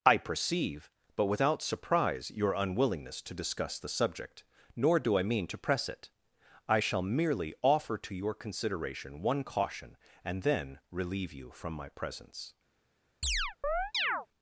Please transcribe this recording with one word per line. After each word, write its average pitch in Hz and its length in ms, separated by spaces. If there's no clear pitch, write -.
"I 120 140
perceive, 90 720
but 104 120
without 135 340
surprise, - 680
your 101 240
unwillingness 95 680
to - 140
discuss 82 420
the - 120
subject; - 540
nor 156 240
do 123 160
I 92 60
mean 101 260
to - 120
press - 280
it: - 220
I 110 120
shall 104 240
merely 107 600
offer 135 360
to - 160
your 101 200
consideration 78 840
one 135 240
caution, - 540
and 92 180
then 80 380
relieve 90 440
you 64 160
from 82 240
my 71 160
presence. - 640